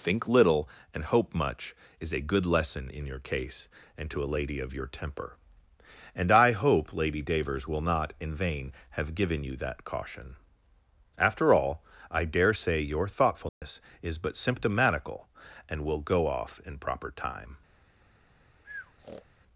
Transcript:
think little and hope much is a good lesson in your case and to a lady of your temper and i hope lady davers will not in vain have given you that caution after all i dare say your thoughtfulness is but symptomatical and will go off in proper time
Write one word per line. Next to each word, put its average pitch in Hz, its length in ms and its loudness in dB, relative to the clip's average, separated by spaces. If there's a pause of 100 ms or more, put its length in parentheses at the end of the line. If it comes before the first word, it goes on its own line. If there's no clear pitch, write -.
think 107 260 -2
little 90 400 6 (280)
and 76 80 -4
hope 110 320 2
much 71 400 -2 (240)
is 78 120 -6
a 67 100 -2
good 90 220 2
lesson 80 460 0
in 73 180 -8
your 65 140 -8
case - 480 -6 (300)
and 76 140 -8
to 71 120 -4
a 71 100 -4
lady 71 240 -4
of 64 160 -8
your 67 120 -6
temper - 500 -10 (800)
and 92 160 2
i 120 200 10
hope 104 420 2
lady 78 280 -2
davers 71 460 -2
will 76 140 -2
not 80 360 0
in 80 160 -6
vain 76 380 -4 (200)
have 80 220 -4
given 82 300 0
you 65 140 -6
that 65 280 -8
caution - 520 -10 (840)
after 143 340 6
all 71 300 4 (300)
i 82 140 0
dare 87 280 4
say 82 300 0
your 76 260 -2
thoughtfulness - 720 -2 (220)
is 82 160 -4
but - 180 -4
symptomatical 117 920 0 (380)
and 76 160 -6
will 76 180 -2
go 85 260 2
off 64 400 -4
in 73 100 -10
proper 65 340 -6
time - 460 -10 (2000)